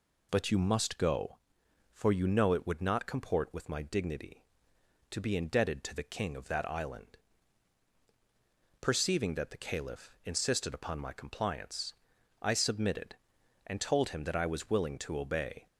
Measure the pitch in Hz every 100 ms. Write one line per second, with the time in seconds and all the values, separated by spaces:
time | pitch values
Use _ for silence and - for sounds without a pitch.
0 | _ _ _ 98 - 101 92 110 - -
1 | 87 65 50 - _ _ _ _ _ -
2 | 107 95 92 104 101 87 - 82 92 113
3 | - 135 - 85 73 80 - 76 76 101
4 | 90 73 - - _ _ _ _ _ _
5 | _ 110 107 95 85 120 98 71 - 76
6 | - - 92 67 67 78 - 80 76 -
7 | - - _ _ _ _ _ _ _ _
8 | _ _ _ _ _ _ _ _ - 127
9 | - 180 101 78 71 - - 85 67 58
10 | - - - 85 - 123 - 71 - 76
11 | 67 - 73 - 107 69 50 - - -
12 | _ _ _ _ 104 113 - 107 104 -
13 | - - _ _ _ _ - 95 - 143
14 | 131 82 76 82 85 80 - 107 80 69
15 | - 76 69 78 67 - _